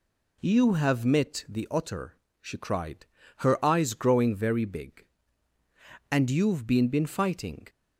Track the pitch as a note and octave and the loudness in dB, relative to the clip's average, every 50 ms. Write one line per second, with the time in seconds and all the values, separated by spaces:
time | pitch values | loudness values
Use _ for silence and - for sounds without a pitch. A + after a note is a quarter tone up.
0 | _ _ _ _ _ _ _ _ - E3 G#3 A#3+ B3+ A#3 F#3+ D#3+ C#3+ C#3 C3+ A#2+ | _ _ _ _ _ _ _ _ -2 2 4 4 4 4 2 2 2 0 0 2
1 | A#2 B2 C#3 D3+ C3 - - - - - G2+ A2 G#2 - B2+ D#3+ - - G#2 E2+ | 2 2 2 2 2 0 -6 -14 -12 -8 -8 -8 -6 -2 -4 -4 -4 -4 -10 -10
2 | C2 - _ _ _ _ _ _ _ - - F#2 - - G#2+ F2+ E2 D#2+ D2 _ | -10 -12 _ _ _ _ _ _ _ -14 -14 -12 -6 -4 -4 -4 -4 -8 -12 _
3 | - _ _ _ - - _ - - C3 B2+ - - D3+ D#3+ E3+ D#3+ A#2+ A2+ _ | -20 _ _ _ -20 -20 _ -2 0 2 2 2 2 2 2 2 0 -2 -4 _
4 | - B2+ B2+ B2 A#2+ A#2 G#2+ F#2+ A2 A2+ A2+ A#2 A2+ G#2 F2+ D#2 C#2 C2 _ - | 2 4 4 4 4 2 0 0 -2 -2 0 -2 -4 -4 -8 -12 -12 -14 _ -20
5 | _ _ _ _ _ _ _ _ _ _ _ _ _ _ _ _ - - - - | _ _ _ _ _ _ _ _ _ _ _ _ _ _ _ _ -20 -20 -20 -20
6 | _ _ C#3+ C#3+ C3+ A#2+ C3 D#3+ G3+ A3 F#3+ C#3+ A2+ A2+ B2 B2 B2 B2 C3 D3 | _ _ 0 0 2 2 2 0 2 0 0 -2 -2 0 2 2 2 2 0 -2
7 | D#3 D3 - - G3 F#3+ - - - F2+ C#2+ - - - _ _ _ _ _ | -2 -2 -2 -2 -2 -2 -2 -6 -8 -10 -12 -12 -18 -20 _ _ _ _ _